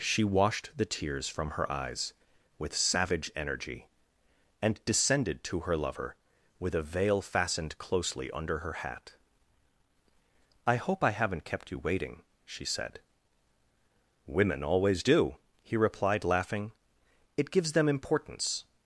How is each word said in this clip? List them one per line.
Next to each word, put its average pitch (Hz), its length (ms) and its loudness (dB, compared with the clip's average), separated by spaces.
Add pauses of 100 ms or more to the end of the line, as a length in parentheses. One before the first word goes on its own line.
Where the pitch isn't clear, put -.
She - 220 2
washed 98 520 4
the 107 100 0
tears 69 420 -4
from 78 240 -4
her - 200 -2
eyes 67 420 -6 (440)
with - 180 -6
savage 90 600 0
energy 67 520 -8 (720)
and 107 240 0
descended 113 600 2
to 87 180 -4
her 85 160 0
lover 67 380 -4 (440)
with 90 140 -2
a 85 80 2
veil 92 400 2
fastened 87 560 -2
closely 76 540 -4
under 78 280 -4
her 80 220 -6
hat. 62 320 -10 (1500)
"I 120 120 4
hope 190 260 0
I 127 80 4
haven't 98 340 -2
kept - 240 -6
you - 80 -6
waiting," 78 460 -2 (220)
she - 200 -12
said. - 360 -6 (1200)
"Women 73 380 2
always 92 400 2
do," 120 340 4 (240)
he - 160 -4
replied 104 460 0
laughing. 92 480 0 (680)
"It 147 140 -2
gives 165 220 2
them 156 140 6
importance." - 760 -2 (200)